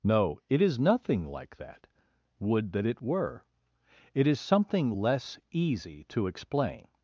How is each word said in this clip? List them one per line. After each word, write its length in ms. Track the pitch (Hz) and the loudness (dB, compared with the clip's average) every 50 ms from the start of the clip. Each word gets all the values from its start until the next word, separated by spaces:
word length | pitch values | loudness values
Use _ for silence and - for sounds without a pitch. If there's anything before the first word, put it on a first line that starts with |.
| - | 2
No, 360 | 104 113 110 101 82 73 - _ _ | 4 4 4 2 0 -2 -8 _ _
it 120 | 131 151 | 2 4
is 180 | 202 190 139 117 | 4 2 2 2
nothing 460 | 135 180 226 254 _ - 135 95 165 | 2 2 2 2 _ -2 -2 -2 -2
like 320 | 71 69 67 131 _ - | -4 -8 -10 -12 _ -16
that. 280 | _ - - - - _ _ _ _ _ _ _ _ _ _ _ _ | _ -16 -16 -16 -20 _ _ _ _ _ _ _ _ _ _ _ _
Would 320 | 98 104 113 110 110 98 | 0 0 2 2 0 0
that 160 | 90 101 101 | -2 0 0
it 140 | 113 117 - | 0 -2 -2
were! 440 | - 117 165 190 160 - - - _ _ _ _ _ _ _ _ _ _ _ - _ _ _ | -4 -4 -2 -2 -2 -4 -6 -12 _ _ _ _ _ _ _ _ _ _ _ -20 _ _ _
It 120 | 131 139 | 2 4
is 140 | 147 147 - | 4 2 0
something 520 | - - 196 208 202 - - 190 147 120 | 2 2 2 2 2 2 0 0 0 0
less 480 | 104 98 101 117 135 - - - - - _ _ | 0 0 0 0 0 0 -4 -10 -18 -18 _ _
easy 540 | - 165 170 165 127 95 - 87 76 73 - | -4 -2 0 0 -2 -2 -4 -10 -16 -16 -18
to 200 | _ - 120 101 | _ -2 -2 -2
explain. 640 | 92 87 - - _ - 143 135 - 131 110 - _ _ _ | -2 -4 -6 -10 _ -2 0 0 -2 -4 -10 -18 _ _ _